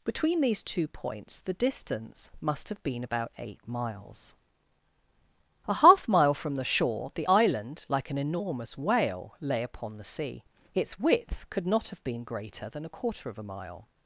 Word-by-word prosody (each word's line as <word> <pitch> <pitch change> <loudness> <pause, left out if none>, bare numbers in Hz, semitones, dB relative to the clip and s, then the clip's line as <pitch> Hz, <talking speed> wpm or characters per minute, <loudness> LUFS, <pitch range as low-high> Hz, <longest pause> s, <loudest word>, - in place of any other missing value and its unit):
Between 325 +1 0
these 235 -7 +3
two 170 -5 0
points, 105 -8 +3
the 185 - -6
distance 185 - +1
must 150 -2 +2
have 210 -1 -9
been 125 -4 -5
about 120 -1 -4
eight 105 -3 -12
miles. 115 -4 -5 1.3
A - - 0
half 365 +5 +9
mile 165 -9 +5
from 145 0 -6
the 130 - -4
shore 115 -3 0
the - - -6
island, 170 - +2
like 135 -2 -2
an 140 - -5
enormous 145 - -3
whale, 140 - -1
lay 140 -6 -2
upon 115 -3 -10
the 105 - -15
sea. - - +3 0.3
Its - - 0
width - - 0
could 195 - -5
not 220 +5 +1
have - - -15
been 120 -2 -6
greater 110 -1 -5
than 150 +6 -11
a - - -11
quarter 205 - -6
of 110 - -13
a - - -10
mile. 95 0 -13
135 Hz, 175 wpm, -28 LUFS, 110-185 Hz, 1.3 s, half